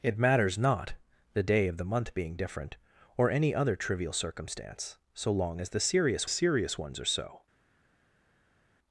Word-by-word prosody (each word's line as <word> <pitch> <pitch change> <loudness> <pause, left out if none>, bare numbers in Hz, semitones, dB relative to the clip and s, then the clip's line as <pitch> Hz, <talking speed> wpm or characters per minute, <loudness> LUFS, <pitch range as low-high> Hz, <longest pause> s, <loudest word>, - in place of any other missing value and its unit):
It 115 -5 0
matters 115 -6 +5
not 120 -4 +1 0.4
the 105 - +1
day 105 0 +4
of 90 -2 -5
the 90 - -5
month 115 +4 -2
being 85 -3 -5
different, 95 +1 -7 0.4
or 125 0 +5
any 145 +2 +2
other 130 -6 +2
trivial 90 -4 -3
circumstance, - - -6 0.2
so - - -2
long 90 -3 -1
as 90 - -6
the 105 - -2
serious 160 - +3
serious 175 -6 +2
ones 75 -5 -8
are - - -10
so. - - -1
105 Hz, 160 wpm, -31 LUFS, 90-125 Hz, 0.4 s, matters